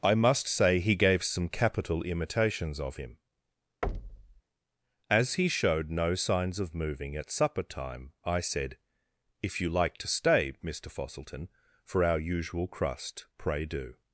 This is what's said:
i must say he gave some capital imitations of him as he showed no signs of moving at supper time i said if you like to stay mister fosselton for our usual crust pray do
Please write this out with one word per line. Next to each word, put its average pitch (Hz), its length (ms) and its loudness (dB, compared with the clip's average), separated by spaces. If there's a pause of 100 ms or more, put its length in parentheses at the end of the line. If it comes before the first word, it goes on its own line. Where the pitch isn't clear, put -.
i 101 120 6
must 117 320 4
say 90 320 4
he 98 160 4
gave 95 280 4
some 87 240 -2
capital 87 540 0
imitations 85 800 -2
of 67 180 -6
him 64 240 -12 (1900)
as 113 240 4
he 180 120 2
showed 80 440 2
no 85 240 2
signs 92 440 0
of 87 140 -4
moving 73 420 -4
at 71 140 -8
supper - 320 -2
time 65 520 -10 (100)
i 87 180 0
said 67 380 -6 (640)
if - 180 -4
you 87 80 0
like 85 300 2
to - 80 -10
stay 101 560 2
mister - 260 -8
fosselton 71 600 -10 (340)
for 90 200 2
our 85 160 4
usual 85 480 -2
crust - 600 -6 (100)
pray 78 300 -2
do 65 300 -8 (160)